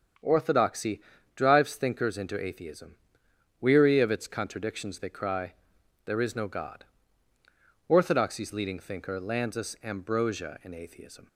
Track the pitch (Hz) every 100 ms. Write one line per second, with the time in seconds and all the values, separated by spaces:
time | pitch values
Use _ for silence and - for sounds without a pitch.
0 | _ _ - 156 156 135 107 - 113 101
1 | _ _ _ - 135 143 139 - 131 117
2 | 120 101 92 101 92 - 82 73 80 -
3 | _ _ _ _ _ _ 123 143 143 139
4 | 113 107 - - 104 98 107 - 104 90
5 | 98 - 101 95 90 _ _ _ _ _
6 | - 110 117 113 104 92 78 - - _
7 | _ _ _ _ _ _ _ _ - 170
8 | 175 143 107 - 104 104 98 95 - 95
9 | 90 95 95 117 120 113 104 - 113 101
10 | 90 113 117 98 80 - 92 85 82 -
11 | 76 - -